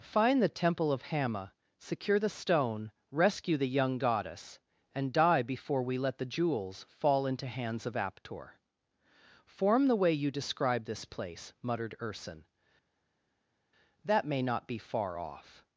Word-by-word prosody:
"Find 235 +5 +4
the 190 - +5
Temple 170 -2 +1
of 135 -3 -1
Hama, 115 - -3 0.2
secure 205 0 0
the 210 -1 0
stone, 115 - 0 0.2
rescue 170 0 +3
the 135 -1 +1
young 130 -1 +1
Goddess, 120 -3 -2 0.4
and 135 -1 -2
die 160 -1 +6
before 130 +2 -2
we 130 +1 -2
let 130 0 -2
the 130 -1 -5
jewels 130 - -1
fall 135 -3 +2
into 130 0 -3
hands 115 -2 -5
of - - -4
Aptor." - - -7 0.8
"Form 230 +8 +3
the 235 -5 +4
way 170 -3 +5
you 145 -1 0
describe 125 -4 -1
this 110 -2 -7
place," - - -10
muttered 115 -2 -4
Urson, 95 -8 -9 1.6
"that 210 +1 +4
may 140 -3 -1
not 120 -2 -2
be 120 -3 -5
far 90 -3 -4
off." 85 - -11
135 Hz, 150 wpm, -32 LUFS, 120-165 Hz, 1.6 s, die